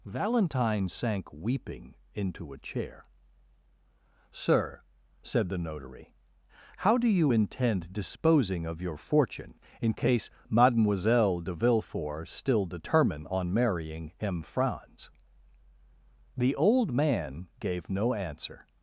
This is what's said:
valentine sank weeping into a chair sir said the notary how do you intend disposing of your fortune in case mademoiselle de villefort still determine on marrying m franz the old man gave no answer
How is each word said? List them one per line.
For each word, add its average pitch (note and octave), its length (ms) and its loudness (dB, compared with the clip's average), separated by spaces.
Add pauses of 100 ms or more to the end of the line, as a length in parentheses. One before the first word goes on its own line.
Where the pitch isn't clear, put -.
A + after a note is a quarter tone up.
valentine B2+ 800 0
sank G2+ 440 -4
weeping D2+ 640 -6 (200)
into F2 380 -4
a C2+ 40 -12
chair - 480 -8 (1300)
sir G2 500 0 (400)
said G#2+ 280 -2
the F#2 100 -2
notary D2 560 -8 (600)
how A3 200 2
do A#3+ 100 2
you E3+ 260 4
intend G#2+ 640 0
disposing G2+ 720 2
of E2 160 -4
your F2 160 -4
fortune - 640 -2 (220)
in A2+ 120 2
case B2+ 380 0 (180)
mademoiselle A2 920 4
de F2 120 -4
villefort E2 760 -2
still A2 360 0
determine F2 600 0
on F2+ 260 -2
marrying E2 680 -2
m F#2 220 -2
franz - 680 -6 (1300)
the B2 180 2
old G3+ 380 2
man F2+ 560 0 (100)
gave F2+ 300 -4
no G#2+ 260 0
answer E2 540 -8 (140)